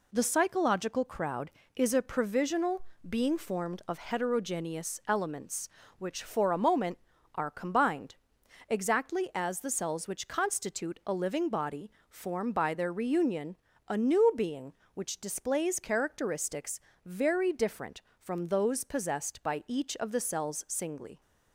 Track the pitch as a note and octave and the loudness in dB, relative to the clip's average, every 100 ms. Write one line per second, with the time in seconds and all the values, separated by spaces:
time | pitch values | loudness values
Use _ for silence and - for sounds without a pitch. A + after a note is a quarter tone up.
0 | _ G#3+ A#3+ D#4 F#4 F#4 D#4 F#3+ A3 B3+ | _ 0 2 4 4 4 4 4 2 0
1 | B3+ - D#3 B2 D3 _ _ - B3 B3+ | -2 -2 -2 -2 -6 _ _ 2 4 4
2 | B3 - G#3+ A#3 C#4+ E4+ F4 F#4 - - | 2 -2 2 2 2 2 0 -2 -6 -12
3 | F3+ A3+ B3+ E4 - F#3 E3+ F3+ - E3+ | -4 0 2 0 -2 -2 -2 -6 -6 -6
4 | - A#3 B3 A#3+ F#3 F3 E3 D#3+ E3 - | -2 0 2 0 0 -4 -4 -6 -6 -6
5 | - G#3+ E3+ D3 - - - - - _ | 0 2 0 -4 -8 -8 -10 -16 -20 _
6 | F#3 - - A#3 G3 E3+ C4+ F4 F3+ F3+ | -8 -8 -4 2 4 6 4 4 0 -4
7 | _ _ _ - D3+ - F3+ G#3 C4+ D3 | _ _ _ -4 -4 -4 0 4 4 0
8 | G#2 - _ _ _ - - A3 F#3+ A3+ | -10 -20 _ _ _ -20 -4 -2 2 2
9 | C4+ F4+ F#4 F#3 F3 F#3 - - E3+ E3 | 2 -4 -2 -2 -2 -2 -4 -2 -2 -2
10 | F#3 F#3 - - G4+ - F#3+ - E3+ - | -4 -8 -4 -2 0 -2 -4 -6 -6 -6
11 | - F#3+ F3+ C#4 E4+ G3+ D3 D3 G#3 _ | -4 0 0 0 0 0 -2 -6 -12 _
12 | _ - F#3+ F3+ A#3 F#3 D#3 D#3+ F3 F3 | _ -10 -6 -2 0 2 2 2 -2 0
13 | A#3+ D#4+ D#4 E3+ D3 F#3 _ _ - G#3 | 2 4 4 0 -4 -10 _ _ -4 2
14 | A#3+ F4+ A4+ D#4 F3+ C#3+ C3 _ _ - | 4 8 6 6 -2 -2 -10 _ _ -8
15 | F3+ - G3+ - B3+ C#4 E4+ - - A3 | -8 -8 -8 -6 0 0 0 -2 0 0
16 | D4 - A#3 D#3 - D3 - - _ _ | 0 -2 -2 -2 -4 -6 -8 -12 _ _
17 | F3+ F#3 C#4+ F4+ F#4 D4+ G#3+ - A#2 - | -14 0 2 4 0 2 -2 -2 -12 -12
18 | _ _ - F3 F3 G3 G#3+ C4 - F#3 | _ _ -6 -4 0 2 2 0 -2 -4
19 | F3 C#3+ - - D#3 D3+ - B3 C4+ - | -2 -2 -4 -6 -4 -4 -2 -4 -2 -4
20 | A3 A#3+ - E3 D3+ D3+ - - E3+ D3+ | -2 -2 -2 -2 -2 -4 -6 -4 -4 -6
21 | - - _ _ _ | -10 -16 _ _ _